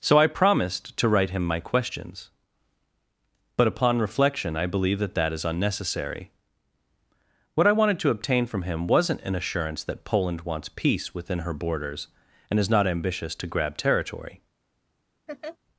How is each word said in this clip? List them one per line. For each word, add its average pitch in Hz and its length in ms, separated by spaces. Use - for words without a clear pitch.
So - 160
I 151 80
promised 156 720
to 120 100
write 98 220
him 92 160
my 82 140
questions. - 720
But 120 120
upon 120 320
reflection 113 580
I 82 80
believe 95 340
that 101 140
that 80 180
is 80 140
unnecessary. 85 840
What 170 140
I 208 40
wanted 214 280
to 156 100
obtain 123 380
from 98 160
him 85 240
wasn't 156 340
an 98 140
assurance 82 480
that - 200
Poland 90 380
wants 82 280
peace - 440
within 87 260
her 82 140
borders 73 540
and 107 100
is 98 100
not 104 180
ambitious 87 480
to - 120
grab 78 300
territory. - 640